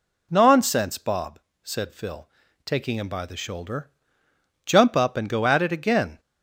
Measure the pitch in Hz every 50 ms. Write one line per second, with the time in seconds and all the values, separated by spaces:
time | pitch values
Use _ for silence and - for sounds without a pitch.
0 | _ _ _ _ _ _ 165 190 226 262 269 262 - - - 123 104 87 - -
1 | _ 113 101 92 78 76 76 _ _ _ _ _ _ - - 117 104 87 _ -
2 | - 98 80 73 - _ _ _ _ _ _ _ _ - 147 135 - - 117 110
3 | 104 98 98 92 90 87 92 - - - 98 87 87 85 117 143 143 _ _ _
4 | _ _ _ _ _ _ _ _ _ _ _ _ _ - - 190 240 240 - 139
5 | 123 127 - 127 110 104 120 110 110 123 135 156 175 165 175 156 151 208 233 208
6 | 117 82 78 _ _ _ _ _